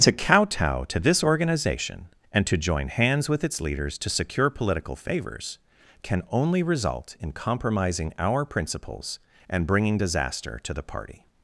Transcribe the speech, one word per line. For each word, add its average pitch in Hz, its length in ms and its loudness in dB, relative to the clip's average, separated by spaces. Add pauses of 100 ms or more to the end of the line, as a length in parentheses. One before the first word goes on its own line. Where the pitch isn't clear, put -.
To - 100 8
kowtow 87 720 4
to - 140 -4
this 139 240 4
organization 156 840 0 (240)
and 101 160 4
to 95 100 2
join 76 300 0
hands 131 420 2
with 151 140 0
its - 180 -4
leaders 73 380 -4
to - 100 -4
secure - 400 0
political 85 460 -2
favors - 640 -8 (420)
can 90 300 0
only 170 320 2
result 95 560 -2
in 76 140 -6
compromising 95 840 0
our 113 260 0
principles - 760 -6 (280)
and 87 200 0
bringing 104 320 2
disaster 78 640 -2
to - 80 -8
the 71 120 -6
party. - 420 -12 (180)